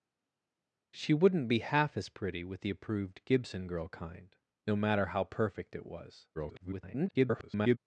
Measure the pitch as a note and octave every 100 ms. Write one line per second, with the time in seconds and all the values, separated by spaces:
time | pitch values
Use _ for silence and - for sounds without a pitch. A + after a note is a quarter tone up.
0 | _ _ _ _ _ _ _ _ _ -
1 | - D3+ F#3+ F3+ A#2 A#2 - D3 D3+ G#2+
2 | - - G2 F2 F2 F#2+ G2+ F#2 - G#2
3 | G2 - - C3 A#2+ F#2+ F#2 F2 D#2+ -
4 | E2 F2+ F2+ _ _ _ - G#2 G#2+ G#2
5 | F#2 G2 F#2 - G#2+ - - F2 - F2
6 | - - _ D#2+ D2+ - F2+ F#2+ - C3
7 | F#3+ - B2+ A2+ - G#2 G#2+ A#2+